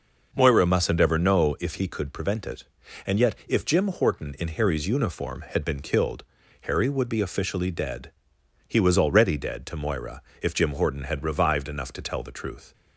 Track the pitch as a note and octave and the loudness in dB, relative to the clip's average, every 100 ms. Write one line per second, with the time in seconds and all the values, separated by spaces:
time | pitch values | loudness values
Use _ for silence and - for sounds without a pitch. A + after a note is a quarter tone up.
0 | _ _ _ - B2+ A2+ F2 F2+ - E2+ | _ _ _ 4 6 6 4 2 2 2
1 | E2 D#2+ F#2 F#2+ D2+ C#2+ E2+ - F#2+ - | 4 4 4 4 2 0 -6 -4 -6 -4
2 | D2 - D#2+ G#2+ - A#1 - _ - - | -8 -4 -4 -4 -6 -12 -16 _ -20 -12
3 | - G2+ A#2 - - A#2 - D#3+ G3+ - | -4 2 2 0 -2 -2 2 0 0 0
4 | B2 - D2 C#2 E2+ D#2 G#2+ D#2 D#2+ C3+ | 0 0 -8 -6 -6 0 0 0 0 -2
5 | G#2 - B1+ C#2 - - D#2 C#2+ - A2+ | -2 -4 -8 -8 -4 -4 -2 -6 0 0
6 | C#2 A#1 - _ _ _ - D#2 A#2+ C#3 | 0 -4 -16 _ _ _ -2 0 0 0
7 | A#2+ A2+ F#2+ - F#2 F#2 F2+ E2+ C#2 A#1+ | -2 -2 -2 -2 -2 -2 -2 -2 -6 -6
8 | - _ _ _ _ _ _ A#2 F2+ F2 | -12 _ _ _ _ _ _ 4 4 4
9 | D2+ F#2 G#2 D2 B1+ A#1 - D#2 D2 C2 | 6 6 4 0 -4 -8 -8 -6 -4 -4
10 | A#1 A1+ _ - E2+ - D#2 C#2+ E2+ C#2 | -8 -12 _ -6 -4 0 -2 2 -2 -2
11 | C#2 D2+ D#2 D2+ E2 D2+ C#2+ D2 B1 - | -6 -4 -2 0 0 0 -4 -8 -8 -10
12 | C#2 B1+ A#1+ A#1+ C#2 A1+ - _ _ | -8 -8 -8 -10 -10 -12 -20 _ _